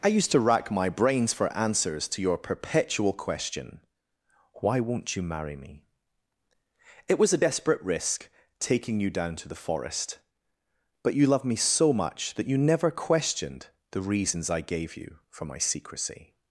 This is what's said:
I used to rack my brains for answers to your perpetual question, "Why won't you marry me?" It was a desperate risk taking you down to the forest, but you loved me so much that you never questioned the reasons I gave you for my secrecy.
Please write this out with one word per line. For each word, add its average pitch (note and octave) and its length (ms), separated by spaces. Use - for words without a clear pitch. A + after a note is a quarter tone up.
I G3 40
used G#3+ 240
to D3+ 80
rack A#2 320
my F#2 180
brains A#2 420
for - 240
answers G2 520
to - 160
your F2+ 160
perpetual - 720
question, - 680
"Why A#2 180
won't A#2 380
you F#2 60
marry D#2 340
me?" D2 320
It F3+ 100
was G#3 140
a E3 120
desperate - 380
risk - 480
taking A#2+ 420
you G2 80
down E2+ 280
to - 120
the - 140
forest, - 560
but - 140
you C#3+ 100
loved C3+ 200
me A#2+ 100
so D3+ 400
much - 400
that G#2+ 100
you C3+ 140
never D#3 320
questioned - 760
the F#2+ 120
reasons F#2+ 480
I E2 220
gave E2 240
you - 200
for - 160
my C2+ 100
secrecy. - 800